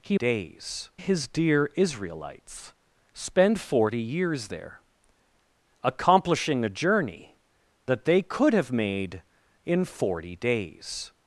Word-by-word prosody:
He 200 - 0
days 115 - -2
His 185 -9 -1
dear 150 +1 +2
Israelites 100 - -4 0.4
spend 195 +3 +3
forty 110 -6 +1
years 145 - -3
there, - - -13 1.0
accomplishing 165 -8 +3
a - - -1
journey 95 -2 -1 0.5
that 130 0 -1
they 175 +4 +5
could 275 - +2
have 180 - +2
made 100 -5 -3 0.4
in 175 +2 +1
forty 90 - -5
days. 110 -3 -4
130 Hz, 105 wpm, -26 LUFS, -, 1.0 s, they